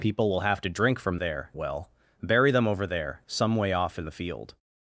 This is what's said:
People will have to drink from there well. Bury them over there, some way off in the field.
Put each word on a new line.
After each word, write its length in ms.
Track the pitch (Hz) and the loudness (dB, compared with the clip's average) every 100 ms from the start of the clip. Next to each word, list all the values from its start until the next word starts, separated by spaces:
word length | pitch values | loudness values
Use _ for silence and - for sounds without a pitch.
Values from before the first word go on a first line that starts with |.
People 280 | 107 101 107 | 0 2 0
will 100 | 92 | 2
have 180 | 101 98 | 0 0
to 80 | 95 | -2
drink 300 | 87 120 123 | 0 2 2
from 180 | 98 | -2
there 360 | 87 87 73 65 76 | -2 -4 -6 -8 -8
well. 340 | 76 71 92 _ _ _ | -6 -6 -10 _ _ _
Bury 300 | 92 117 139 | 0 4 6
them 160 | 127 113 | 4 2
over 180 | 98 98 | 0 -2
there, 360 | 87 71 - - | -2 -4 -8 -12
some 300 | - 110 113 | -2 2 2
way 160 | 101 | 2
off 260 | 90 90 - | 0 0 -4
in 60 | |
the 80 | 78 | -10
field. 460 | - 87 65 57 - _ _ | -6 -8 -6 -12 -20 _ _